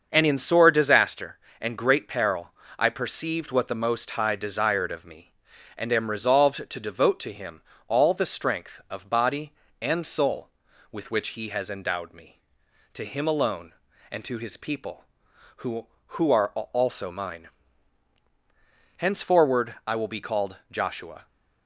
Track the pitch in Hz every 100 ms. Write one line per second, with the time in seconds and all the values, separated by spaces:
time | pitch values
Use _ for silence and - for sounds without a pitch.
0 | _ 156 156 139 - 170 165 151 139 127
1 | 104 - 87 - _ - 117 110 117 143
2 | - 127 107 90 87 _ - - 117 -
3 | 120 - 160 165 151 127 120 113 117 117
4 | - - 107 104 104 98 110 101 90 85
5 | 85 80 - _ _ - - - 117 117
6 | 110 104 110 135 143 139 123 131 107 98
7 | 156 190 117 98 92 80 _ - _ 117
8 | 151 180 185 - 135 95 - - - 98
9 | 98 117 123 143 151 _ _ _ 120 170
10 | 165 - 139 82 - _ _ _ _ 107
11 | - 110 - - 110 101 95 98 95 90
12 | 85 - - _ _ _ _ _ _ -
13 | 107 131 156 156 120 90 85 _ _ _
14 | - 110 - 117 113 - - 147 92 87
15 | _ _ _ _ - - 127 113 - _
16 | _ - 160 117 101 - 107 123 127 -
17 | 95 90 95 85 82 _ _ _ _ _
18 | _ _ _ _ _ _ _ _ _ _
19 | 180 202 - 180 147 127 117 - - 113
20 | 107 107 - 107 98 95 _ 107 95 -
21 | 82 78 _ _ _ _